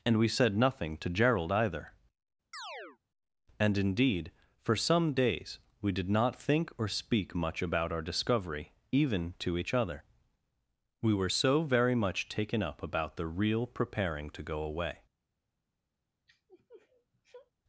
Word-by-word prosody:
And 115 -2 +4
we 115 +1 +5
said 110 -2 +3
nothing 125 -11 +1
to 90 - -5
Gerald 110 -3 +3
either; 105 -3 0 1.7
and 105 -1 +3
indeed 100 - +2 0.3
for 115 - +1
some 165 - +3
days 125 - 0 0.2
we 100 - +1
did 95 +1 -3
not 115 +4 +2
think 150 +5 +1
or 110 - 0
speak 100 -1 -1
much 80 0 -2
about 85 -1 -1
our 80 0 -3
discovery 85 -2 -1 0.2
even 100 - +1
to 90 -1 -2
each 85 - -3
other; 125 -2 -1 1.0
we 110 -2 +3
were 95 -2 0
so 140 - +4
very 125 -5 +3
much 100 -7 -1
taken 105 +1 -2
up - - -6
about - - -4
the 85 - -3
real 105 +8 0
preparing 95 -11 -3
to - - -12
go 75 -1 -5
away. 80 +3 -5
105 Hz, 135 wpm, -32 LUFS, 85-120 Hz, 1.7 s, we